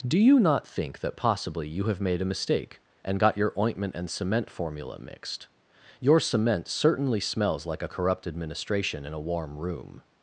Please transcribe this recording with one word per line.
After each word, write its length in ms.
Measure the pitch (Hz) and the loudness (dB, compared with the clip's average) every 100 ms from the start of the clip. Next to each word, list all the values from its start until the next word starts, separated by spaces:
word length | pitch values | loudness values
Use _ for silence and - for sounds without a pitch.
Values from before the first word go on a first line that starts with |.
| 123 | 2
Do 100 | 170 | 6
you 220 | 233 277 | 8 8
not 280 | 180 143 - | 6 2 0
think 320 | - 76 - | -4 -4 -4
that 140 | 78 | -6
possibly 540 | - 120 104 - 82 76 | 0 0 0 -4 -6 -4
you 140 | 82 | -2
have 180 | 101 95 | -2 0
made 220 | 95 90 | 0 0
a 80 | 92 | -2
mistake 500 | 95 - 117 - - _ _ | -4 0 -2 -2 -18 _ _
and 140 | - 98 | -4 2
got 180 | 107 104 | 2 4
your 160 | 104 | -2
ointment 380 | - 113 - 98 | 0 -2 -2 -6
and 160 | 82 87 | -4 -8
cement 400 | - 92 110 - | -4 -2 -2 -4
formula 480 | - 82 76 65 50 | -6 -6 -6 -10 -10
mixed? 500 | 60 - - - - _ _ _ - - | -14 -14 -12 -14 -16 _ _ _ -20 -2
Your 220 | 127 160 | 4 4
cement 480 | - 113 113 101 - | 4 2 4 2 -2
certainly 500 | - 156 131 139 110 | 2 2 2 0 0
smells 460 | - 110 104 80 | -2 0 0 0
like 180 | 85 80 | -4 -6
a 60 | 80 | -6
corrupt 360 | - 90 92 | -2 0 0
administration 800 | 87 80 82 76 - 101 98 80 | -4 -6 -6 -8 -2 -2 -2 -6
in 60 | 71 | -8
a 80 | 78 | -8
warm 380 | 78 85 78 73 | -4 -4 -4 -6
room. 460 | 87 78 50 50 _ _ | -6 -6 -10 -18 _ _